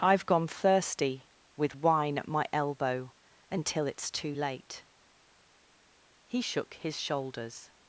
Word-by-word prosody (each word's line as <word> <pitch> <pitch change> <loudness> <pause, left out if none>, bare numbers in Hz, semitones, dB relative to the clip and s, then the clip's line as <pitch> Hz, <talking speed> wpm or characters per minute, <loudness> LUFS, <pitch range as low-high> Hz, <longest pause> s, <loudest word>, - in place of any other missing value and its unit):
"I've 195 +1 +7
gone 165 -3 +4
thirsty, 155 -9 +2 0.3
with 145 -1 0
wine 150 -1 +3
at - - -7
my 155 0 +1
elbow, 130 -3 -1 0.4
until 160 -4 0
it's - - -4
too 150 -2 -2
late." 145 -3 -5 1.4
He 245 0 -1
shook - - -2
his 155 -2 -6
shoulders. 130 -5 -5
150 Hz, 120 wpm, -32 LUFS, 135-165 Hz, 1.4 s, I've